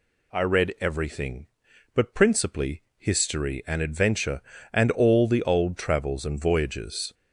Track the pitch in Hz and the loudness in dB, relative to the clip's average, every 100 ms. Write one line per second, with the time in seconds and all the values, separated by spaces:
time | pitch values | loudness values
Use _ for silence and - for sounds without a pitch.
0 | _ _ _ 92 92 95 90 - 92 78 | _ _ _ -2 4 4 4 0 -4 -2
1 | 78 - 67 62 71 _ _ _ _ - | -6 -4 -8 -8 -16 _ _ _ _ -2
2 | 117 - 214 214 - - 67 78 _ _ | -2 4 4 4 -2 -4 -4 -6 _ _
3 | - 95 - 78 69 67 - 80 80 78 | -2 -2 -2 -2 -4 -6 -6 -4 -4 0
4 | 101 110 - 67 - - - - 117 - | 0 0 -4 -6 -10 -20 -6 0 0 4
5 | 117 117 117 120 - 87 87 87 - 76 | 4 4 4 0 2 2 0 -4 -2 0
6 | 69 69 76 73 82 85 71 - 53 - | 0 -6 -6 -2 2 2 0 -6 -10 -10
7 | - _ _ | -10 _ _